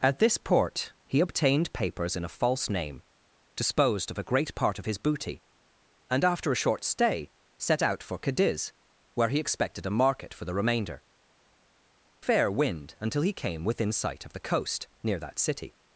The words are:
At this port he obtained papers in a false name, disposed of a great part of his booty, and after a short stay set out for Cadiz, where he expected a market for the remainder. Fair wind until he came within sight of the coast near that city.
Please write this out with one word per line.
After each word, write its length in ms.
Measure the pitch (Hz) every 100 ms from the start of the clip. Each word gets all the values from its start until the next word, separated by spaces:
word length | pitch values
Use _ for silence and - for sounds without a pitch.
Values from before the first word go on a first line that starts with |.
At 140 | 131 139
this 200 | 226 -
port 560 | - 160 90 - - _
he 140 | _ 135
obtained 540 | 175 - 139 139 165
papers 420 | - 95 - 87
in 100 | 90
a 100 | 87
false 360 | - 123 127 -
name, 320 | 95 76 67 _ _ _ _ _
disposed 540 | - - - 139 101 -
of 80 | 92
a 120 | 95
great 260 | 131 156
part 240 | - 113 -
of 80 | -
his 100 | 101
booty, 460 | 151 147 - 69 _ _ _ _ _ _ _
and 140 | 131
after 280 | 180 175 156
a 100 | 127
short 240 | 135 110 -
stay 460 | - 233 92 73 _ _ _
set 240 | - 156
out 200 | 131 101
for 160 | - 90
Cadiz, 540 | - 131 185 80 - _ _ _ _
where 140 | - 113
he 120 | 143
expected 460 | 151 - 98 - 92
a 120 | 107
market 360 | 131 131 -
for 120 | - 85
the 80 |
remainder. 480 | 92 113 120 92 67 _ _ _ _ _ _ _ _ _ _ _ _
Fair 280 | - 220 110
wind 460 | 104 143 80 71 -
until 200 | 110 139
he 120 | 170
came 320 | - 101 82 90
within 260 | 120 104
sight 320 | - 82 69
of 80 | -
the 160 | - -
coast 400 | 170 - - - _
near 160 | 113 92
that 180 | 76 -
city. 360 | - 143 139 _ _